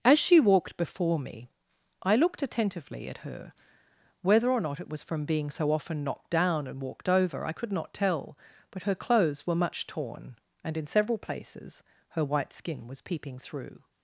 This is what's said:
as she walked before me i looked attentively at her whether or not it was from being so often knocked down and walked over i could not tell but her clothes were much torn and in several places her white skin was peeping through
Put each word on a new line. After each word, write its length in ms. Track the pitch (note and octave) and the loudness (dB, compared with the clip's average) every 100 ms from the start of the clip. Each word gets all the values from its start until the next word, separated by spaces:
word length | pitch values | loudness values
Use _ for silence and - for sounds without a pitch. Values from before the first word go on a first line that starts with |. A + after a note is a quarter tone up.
as 140 | A#3 D4 | 8 6
she 220 | - E4+ | 8 8
walked 380 | A3 F#3+ - - | 8 4 2 -4
before 420 | E3+ - E3+ D#3+ | -4 0 0 0
me 280 | B2+ - B2 _ _ _ _ _ | -2 -10 -16 _ _ _ _ _
i 140 | F#3 | 2
looked 260 | A3+ F4 - | 4 2 0
attentively 640 | C4 - G#3 F3 - A#2+ B2 | -4 0 -2 -2 -10 -10 -8
at 120 | - | -10
her 340 | D3+ A#2 - _ _ _ _ _ _ _ | -10 -10 -12 _ _ _ _ _ _ _
whether 260 | F3+ A3 A#3+ | 4 4 4
or 100 | B3+ | 0
not 200 | D#3+ C#3+ | 0 -4
it 100 | - | -6
was 140 | D3+ | -8
from 220 | - D#3 | -4 -4
being 260 | D3 D#3 D3 | 0 -2 -2
so 200 | - D3+ | -2 0
often 320 | D3+ - D#3 | 0 -2 -4
knocked 280 | C#3+ - _ | -4 -6 _
down 340 | E3 F3+ D#3+ | 2 2 0
and 160 | C3+ C3 | -4 -6
walked 260 | C3 - - | -8 -6 2
over 380 | F#3 F#3 - | 2 2 -2
i 60 | C#3+ | -6
could 220 | F3+ G#3 | -6 -4
not 200 | F#3+ - | -4 -4
tell 460 | - G3 D#3+ - - - _ _ | -2 0 0 -4 -16 -20 _ _
but 140 | F3+ | -6
her 120 | G#3 F#3 | -4 -4
clothes 500 | - A#3+ E3 C#3+ - | 2 4 4 0 -2
were 100 | E3+ | 0
much 300 | F3 - - | 0 -4 -8
torn 520 | - B2 A2+ A#2+ A#2+ _ _ | -6 -6 -8 -12 -18 _ _
and 140 | D#3+ D#3 | -6 -6
in 80 | D3+ | 0
several 320 | G#3+ G#3+ A3+ | 2 2 -4
places 680 | - C3+ - - C#3 - _ _ _ | -4 -8 -8 -14 -14 -18 _ _ _
her 140 | - | -4
white 300 | C#3+ C#3+ - | 0 0 -2
skin 340 | - - C3 A#2+ | -10 -10 -10 -10
was 140 | C3+ | -14
peeping 360 | - D#3+ C#3 B2+ | -6 -6 -6 -12
through 440 | - C#3+ A#2+ - _ _ | -10 -10 -10 -14 _ _